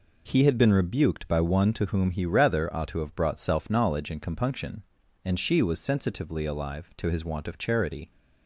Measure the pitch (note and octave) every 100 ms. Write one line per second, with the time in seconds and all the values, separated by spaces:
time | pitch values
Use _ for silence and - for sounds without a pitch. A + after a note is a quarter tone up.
0 | _ _ - C3 C#3+ A#2+ A#2 G2 F2+ B2
1 | C3+ - - E2 E2+ F#2+ G2+ A2 G2 G2
2 | F#2 F2 F2 G2+ C#3+ D#2+ D#2+ D#2+ D#2 E2
3 | D2+ - D#2+ - - D#2+ - A2 A2 D2
4 | D2 D#2 - E2 B2+ C#3 C#2 G#2 - _
5 | _ _ F#3+ F2+ - E3+ F#2+ D#2+ - C#3
6 | - - E2 D#2+ D2+ D2 C#2+ D2 - -
7 | F2+ E2 D#2+ D#2 D2 - - A#2 E2 C#2+
8 | - _ _ _